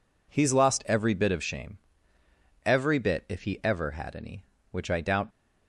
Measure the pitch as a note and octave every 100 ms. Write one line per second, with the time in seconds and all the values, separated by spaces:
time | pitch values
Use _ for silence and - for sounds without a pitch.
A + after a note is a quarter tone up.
0 | _ _ _ - D3 C3 C3+ - - A2
1 | A2+ F#2+ G#2 E2+ - C#2 - G2 _ _
2 | _ _ _ _ _ _ - C3 C#3+ D3
3 | G#2 E2 - F#2+ - - A2 F2+ D2+ D2+
4 | C#2 E2 D2+ F#2+ _ _ _ F2+ - F2
5 | E2 G2 - _ _ _